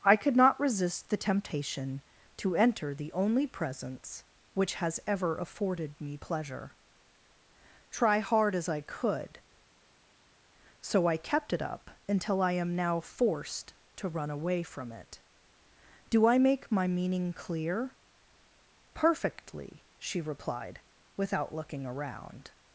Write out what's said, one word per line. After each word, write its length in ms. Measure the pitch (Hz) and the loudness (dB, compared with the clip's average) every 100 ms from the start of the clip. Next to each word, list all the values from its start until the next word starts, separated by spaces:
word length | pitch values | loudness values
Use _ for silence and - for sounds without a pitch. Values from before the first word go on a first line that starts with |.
I 120 | 196 | 8
could 200 | 214 294 | 6 6
not 240 | 247 262 269 | 8 6 6
resist 520 | 277 202 175 - - | 0 2 0 -2 -4
the 60 | 208 | -2
temptation 840 | - 196 - 147 143 - 135 135 - _ - - | 2 0 0 -4 -4 -4 -4 -6 -10 _ -20 -4
to 180 | 190 | 0
enter 400 | 175 240 226 147 | 4 4 4 -6
the 180 | 143 151 | -6 -6
only 320 | 170 202 233 | 0 0 2
presence 800 | 277 - 147 131 131 131 - - - _ _ | -2 -4 -6 -6 -10 -10 -12 -16 -18 _ _
which 200 | 190 190 | -2 -2
has 240 | - 170 - | -2 -4 -4
ever 320 | - 196 180 160 | -4 -2 0 -2
afforded 560 | 175 - 196 175 151 147 | -6 -4 -4 -2 -6 -8
me 180 | 143 143 | -10 -10
pleasure, 560 | - 160 143 127 - - _ _ _ _ _ _ _ _ - - _ | -6 -6 -4 -10 -12 -18 _ _ _ _ _ _ _ _ -20 -20 _
try 260 | - 226 208 | 0 4 4
hard 380 | 202 220 214 | 2 2 4
as 120 | 185 165 | 0 -2
I 140 | 151 | -6
could, 580 | - - 226 143 - - _ _ _ _ _ _ _ _ _ _ _ _ - _ | -6 -4 -2 -2 -6 -14 _ _ _ _ _ _ _ _ _ _ _ _ -20 _
so 260 | - 202 170 | 0 2 4
I 80 | |
kept 380 | 165 - 302 - | 0 0 -2 0
it 80 | 170 | -2
up 300 | 139 - - - - | -2 -6 -12 -14 -2
until 320 | 202 - 190 | 0 2 2
I 120 | 185 | 2
am 220 | 180 175 | 2 0
now 260 | 175 175 170 | 0 0 -2
forced 760 | - - 233 147 - - - - _ - | -4 0 2 2 -6 -10 -12 -20 _ -8
to 120 | 185 | -6
run 220 | 160 147 | -4 -4
away 320 | 147 165 180 | -4 -2 -2
from 280 | 170 - 123 | -4 -10 -10
it. 300 | 113 - - _ _ _ _ _ - - - - | -12 -16 -20 _ _ _ _ _ -20 -20 -20 2
Do 160 | 226 220 | 6 6
I 100 | 254 | 8
make 340 | 262 269 - | 6 4 2
my 140 | 202 180 | 2 2
meaning 480 | 180 180 185 180 | 0 0 0 -2
clear?" 640 | 175 - 165 160 196 262 - _ _ _ _ _ _ _ _ _ | -6 -6 -4 -2 -2 -6 -10 _ _ _ _ _ _ _ _ _
"Perfectly," 920 | - 320 320 - - - 151 143 - _ _ | 2 2 4 -2 -4 -14 -12 -12 -16 _ _
she 240 | - 180 | -6 -4
replied, 600 | 151 139 - 123 98 - _ _ _ - | -4 -6 -6 -6 -8 -14 _ _ _ -4
without 380 | 196 170 143 | 0 0 -2
looking 340 | 156 156 143 131 | -6 -6 -6 -6
around. 640 | 131 143 107 87 127 139 - _ | -6 -6 -8 -12 -14 -18 -20 _